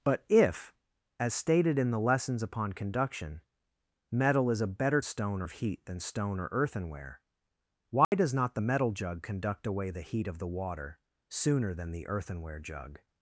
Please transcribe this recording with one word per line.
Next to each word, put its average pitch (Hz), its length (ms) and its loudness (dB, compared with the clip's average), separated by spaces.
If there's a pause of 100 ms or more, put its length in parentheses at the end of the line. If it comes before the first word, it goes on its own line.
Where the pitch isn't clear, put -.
But - 260 0
if 190 440 4 (460)
(as 120 160 0
stated 165 420 4
in 123 140 2
the 113 80 0
Lessons 123 420 2
upon 107 320 -4
Conduction) 101 680 -4 (720)
metal 131 380 4
is 113 100 2
a 107 80 2
better 135 340 2
stone 101 400 -4
of 90 100 -6
heat - 340 -4
than 90 140 -6
stone 101 400 -4
or 90 100 -4
earthenware, 85 720 -4 (680)
why 147 260 4
does 165 180 2
not 127 220 0
the 110 60 0
metal 123 320 2
jug 87 300 -4
conduct 101 460 -4
away 98 240 -2
the 87 100 -8
heat 104 260 -2
of 85 120 -8
the 90 80 -4
water 87 520 -6 (300)
sooner 127 440 2
than 82 180 -6
the 82 160 -6
earthenware 82 540 -6
jug? 73 400 -12 (200)